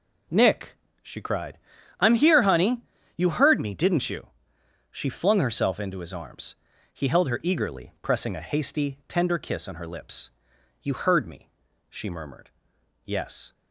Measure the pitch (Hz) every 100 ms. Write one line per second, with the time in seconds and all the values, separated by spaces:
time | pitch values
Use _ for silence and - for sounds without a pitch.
0 | _ _ _ 175 240 - - _ _ _
1 | - 110 - 98 78 - _ - - _
2 | 208 233 302 311 202 170 208 240 _ _
3 | _ - 175 151 285 240 110 95 180 160
4 | - 85 - _ _ _ _ _ _ -
5 | 139 - 185 214 127 - 101 92 98 92
6 | 87 87 73 - - - _ _ _ -
7 | 135 165 156 117 170 170 95 65 64 _
8 | - - 117 85 87 151 147 - 143 135
9 | _ 175 175 170 - 90 - 82 82 85
10 | - - - _ _ _ _ _ 139 131
11 | - 175 92 71 _ _ _ _ _ -
12 | 101 85 76 62 - _ _ _ _ _
13 | - 101 - - - _ _